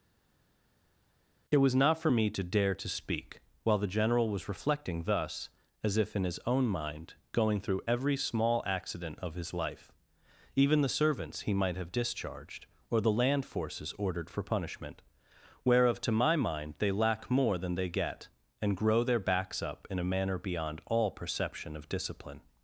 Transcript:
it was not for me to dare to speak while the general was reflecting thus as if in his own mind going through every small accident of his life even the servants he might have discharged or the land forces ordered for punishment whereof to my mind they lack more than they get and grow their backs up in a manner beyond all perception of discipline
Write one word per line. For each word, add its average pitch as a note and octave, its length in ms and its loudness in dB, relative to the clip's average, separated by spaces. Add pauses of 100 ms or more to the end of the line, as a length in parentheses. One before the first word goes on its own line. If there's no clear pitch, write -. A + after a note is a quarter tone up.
(1500)
it D3 80 4
was C3+ 160 6
not C#3+ 240 6
for D3+ 140 2
me A2 200 4
to G2+ 120 -4
dare G2 320 2
to - 140 -8
speak - 500 -6 (240)
while G#2+ 160 2
the G2+ 80 0
general A2 420 0
was G2+ 200 -4
reflecting F#2 560 -2
thus F2+ 440 -2 (320)
as G#2 160 0
if G#2+ 200 0
in F#2+ 80 2
his F2 160 -2
own B2+ 260 2
mind D#2 480 -4 (160)
going G#2+ 300 2
through F#2+ 260 0
every C3 300 0
small A#2 500 0
accident F2+ 540 -6
of E2 140 -4
his F2 180 -6
life D#2 400 -6 (640)
even C#3+ 240 4
the C3+ 160 0
servants A2+ 460 -2
he G#2+ 120 0
might F#2+ 240 0
have F2 160 -6
discharged - 720 -6 (240)
or A#2 100 2
the G#2+ 140 4
land C3+ 320 2
forces D#2+ 540 -6
ordered F2 320 -2
for G2+ 120 -4
punishment E2+ 600 -4 (640)
whereof B2 360 4
to - 100 -2
my B2 240 4
mind D#2+ 440 -2
they G2+ 120 2
lack A2 380 0
more B2 300 2
than F2+ 160 -2
they F#2 160 -2
get E2+ 380 -4 (340)
and G2+ 160 0
grow A2 240 4
their A#2+ 160 0
backs F#2+ 420 -2
up - 300 -6
in F#2 80 -2
a F2+ 120 0
manner F#2+ 280 0
beyond D#2+ 480 -4
all A2+ 240 0
perception - 680 -6
of D#2 140 -12
discipline D2+ 500 -6 (240)